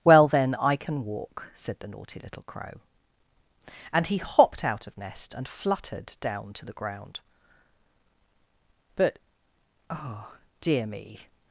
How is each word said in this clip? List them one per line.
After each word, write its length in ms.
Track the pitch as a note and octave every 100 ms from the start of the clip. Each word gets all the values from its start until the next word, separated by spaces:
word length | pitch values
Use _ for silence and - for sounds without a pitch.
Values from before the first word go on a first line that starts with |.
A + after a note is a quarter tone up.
"Well, 240 | E3+ D#3+ D3+
then, 280 | C#3+ C3
I 200 | - C#3
can 300 | C#3+ - D3
walk," 460 | G#2+ G#2 - - -
said 240 | - - G#2
the 80 | G#2
naughty 320 | G#2 G#2 -
little 240 | - -
crow, 360 | - - - - _ _ _ _ _ _ _ _ - - -
and 140 | E3 E3
he 100 | G3+
hopped 460 | - - - -
out 240 | C#3+ G#2 -
of 100 | -
nest 360 | G2 - -
and 140 | - C3
fluttered 680 | - G3 G3 - - - -
down 340 | B2 G#2 G#2
to 120 | G#2
the 80 | G#2
ground. 460 | - G#2+ G2+ G2 - _ _ _ _ _ _ _ _ _ _ _ _ _ _ _ _ _
But, 240 | - F3 - _ _ _ _ _ _ _
Oh 460 | D#3 C#3 G#2+ - - _ _
dear 240 | E3 C#3
me! 420 | A2 G#2 G#2 G#2+ - _ _